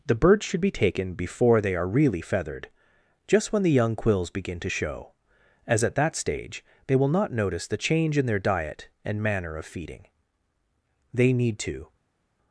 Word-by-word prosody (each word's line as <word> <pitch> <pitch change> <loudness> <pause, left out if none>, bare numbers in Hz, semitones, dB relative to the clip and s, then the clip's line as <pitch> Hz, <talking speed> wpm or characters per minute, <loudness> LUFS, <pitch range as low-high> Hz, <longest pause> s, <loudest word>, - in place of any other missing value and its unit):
The 120 - +2
birds 195 - +6
should 190 - -3
be 200 - +2
taken 95 - -1
before 110 +7 +3
they 100 -3 -1
are 90 +1 -2
really 125 - +2
feathered, - - -5 0.6
just 215 +3 +2
when 210 -2 +2
the 170 - +4
young 115 -5 +3
quills 100 -6 0
begin 90 -1 -8
to - - -5
show, - - -5 0.6
as - - +2
at - - -1
that - - +1
stage - - -5 0.2
they 135 - +3
will 135 +1 +3
not 190 +5 0
notice 95 -7 -3
the 105 - -4
change 160 +4 +1
in 140 - +2
their 105 -4 0
diet 90 -7 -3 0.2
and 105 +1 -5
manner 95 -7 -2
of 80 - -10
feeding. - - -13 1.1
They 125 +1 +4
need 120 -3 0
to 65 - -7
115 Hz, 180 wpm, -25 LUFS, 95-140 Hz, 1.1 s, birds